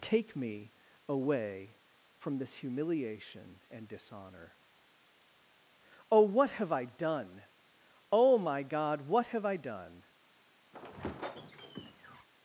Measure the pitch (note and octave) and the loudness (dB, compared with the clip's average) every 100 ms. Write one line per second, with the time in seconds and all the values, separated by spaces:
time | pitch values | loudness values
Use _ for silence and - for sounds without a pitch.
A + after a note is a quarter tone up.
0 | - A3 A3 D3 A#2+ G#2 G#2+ - - - | 4 2 2 -6 -4 -6 -12 -20 -20 -16
1 | - C#3 C3 C#3 G#2 F#2+ G2+ - _ _ | -2 0 2 0 0 -6 -12 -20 _ _
2 | _ _ D#3+ C#3 C3 - C#3 B2 D#3+ E3 | _ _ -6 -4 -6 -8 -6 -4 -2 -2
3 | A#2 G#2+ - G#2 F#2+ F#2 _ A#2+ G#2+ G#2 | -4 -8 -12 -16 -18 -20 _ -16 -14 -14
4 | - G#2+ F#2+ F#2 E2 - _ _ _ _ | -14 -16 -16 -18 -20 -20 _ _ _ _
5 | _ _ _ _ _ _ - _ - - | _ _ _ _ _ _ -20 _ -20 -20
6 | - A3 G#3+ G#3 C#4 - F#3 D3 B2+ A2 | 6 8 8 6 2 0 0 0 -2 -4
7 | D#3+ D3+ G2 F#2 - - - _ - - | -2 -2 -4 -14 -20 -20 -20 _ -20 -20
8 | _ G#3 C4 A#3+ F3 C#3 C3+ D3+ D3+ D3 | _ 6 8 8 4 0 0 0 0 0
9 | C#3 A3 A#3+ A#3 G3+ F#3+ C3 G2+ E2 F2+ | 2 2 2 -2 -2 -2 -6 -10 -12 -18
10 | - - _ _ _ _ _ - - - | -20 -20 _ _ _ _ _ -16 -16 -10
11 | - - - - - - - C6+ C6+ - | -8 -6 -10 -10 -18 -20 -16 -16 -16 -20
12 | - - - _ | -20 -20 -20 _